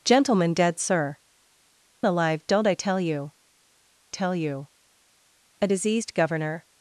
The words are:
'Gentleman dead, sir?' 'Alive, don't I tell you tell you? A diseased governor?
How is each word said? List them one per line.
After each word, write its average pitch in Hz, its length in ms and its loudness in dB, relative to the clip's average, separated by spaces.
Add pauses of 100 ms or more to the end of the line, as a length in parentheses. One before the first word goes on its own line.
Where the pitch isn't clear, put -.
'Gentleman 190 500 4
dead, 175 260 0
sir?' 147 380 -2 (880)
'Alive, 165 400 0
don't 208 220 2
I 185 80 2
tell 190 240 -2
you 151 320 -4 (760)
tell 185 240 -4
you? 143 340 -4 (920)
A 202 80 0
diseased 214 480 0
governor? 160 540 -2 (140)